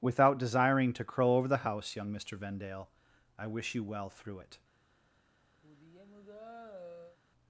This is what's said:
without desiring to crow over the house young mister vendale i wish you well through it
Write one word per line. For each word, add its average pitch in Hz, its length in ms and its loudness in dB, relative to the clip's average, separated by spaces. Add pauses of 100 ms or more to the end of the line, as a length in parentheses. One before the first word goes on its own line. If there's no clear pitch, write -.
without 139 360 6
desiring 127 540 4
to 120 100 -6
crow 123 320 4
over 127 120 4
the 131 140 2
house 104 340 -4
young 104 160 -6
mister 104 240 -8
vendale 98 540 -8 (480)
i 104 80 -8
wish 113 300 -6
you 117 80 -2
well 101 260 -6
through 95 300 -12
it - 220 -18 (3000)